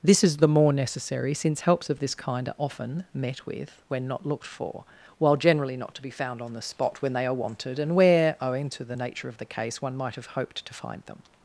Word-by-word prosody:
This 200 Hz, 0 st, +8 dB
is 170 Hz, -7 st, +6 dB
the 160 Hz, +1 st, +8 dB
more 150 Hz, -1 st, +7 dB
necessary 135 Hz, +1 st, -2 dB
since 155 Hz, -2 st, 0 dB
helps 175 Hz, -2 st, +3 dB
of 150 Hz, -, 0 dB
this 140 Hz, -3 st, -2 dB
kind 125 Hz, +1 st, -5 dB
are -, -, -5 dB
often, 145 Hz, +3 st, -5 dB
met 130 Hz, 0 st, -6 dB
with -, -, -10 dB
when 130 Hz, -2 st, -3 dB
not 130 Hz, -, -6 dB
looked 145 Hz, -1 st, -4 dB
for, -, -, -9 dB, 0.3 s
while 145 Hz, -2 st, +6 dB
generally 145 Hz, -4 st, +4 dB
not 125 Hz, -, -10 dB
to -, -, -12 dB
be 135 Hz, -2 st, -10 dB
found 125 Hz, -2 st, -5 dB
on 120 Hz, -1 st, -9 dB
the: 115 Hz, -, -10 dB
spot -, -, -3 dB
when 135 Hz, -2 st, -1 dB
they 125 Hz, 0 st, 0 dB
are 125 Hz, -, 0 dB
wanted 125 Hz, +2 st, -5 dB
and 160 Hz, +4 st, 0 dB
where, 170 Hz, -4 st, +7 dB
owing 130 Hz, +2 st, -2 dB
to -, -, -8 dB
the 125 Hz, 0 st, -8 dB
nature 125 Hz, 0 st, -6 dB
of 115 Hz, -, -18 dB
the 105 Hz, -, -10 dB
case, 115 Hz, +1 st, -6 dB
one 130 Hz, -2 st, -5 dB
might 130 Hz, -4 st, -5 dB
have -, -, -12 dB
hoped -, -, -6 dB
to -, -, -13 dB
find -, -, -11 dB
them. -, -, -17 dB
135 Hz, 245 wpm, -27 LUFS, 125-150 Hz, 0.3 s, This